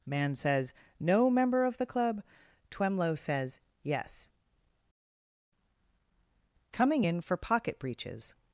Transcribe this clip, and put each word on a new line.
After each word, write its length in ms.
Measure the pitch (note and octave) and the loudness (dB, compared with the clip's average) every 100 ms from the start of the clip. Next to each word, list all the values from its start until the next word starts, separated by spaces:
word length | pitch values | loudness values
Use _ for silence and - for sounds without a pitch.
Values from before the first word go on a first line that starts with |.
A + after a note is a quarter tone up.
Man 300 | - C#3+ C#3+ | -4 -2 -2
says, 380 | C3+ D3 C#3 B2+ - - _ | 0 2 2 0 -8 -20 _
'No; 300 | D#3+ G3+ B3+ | 2 4 4
member 360 | B3 B3+ B3+ | 4 2 2
of 120 | B3+ A#3+ | 0 -2
the 80 | |
club?' 380 | B3+ B3 A#3 G#3+ - - - _ _ | -4 0 0 -2 -10 -20 -20 _ _
Twemlow 460 | - G3 F#3+ E3 | -2 0 2 0
says, 440 | D#3 - C#3 C3 - _ _ | 0 -2 -2 -2 -6 _ _
'Yes. 460 | C#3 C3+ - - - _ _ _ _ _ _ _ _ _ _ _ _ _ _ _ _ _ _ _ _ _ _ _ _ | -4 -4 -4 -8 -10 _ _ _ _ _ _ _ _ _ _ _ _ _ _ _ _ _ _ _ _ _ _ _ _
Coming 320 | - B3+ D4+ | 0 2 4
in 200 | E3+ F3 | 2 0
for 160 | - F3+ | -2 -6
Pocket 420 | - A3+ - - | 0 -2 -2 -6
Breaches. 560 | C3 A#2 - F#2 - - _ | -8 -8 -10 -8 -10 -12 _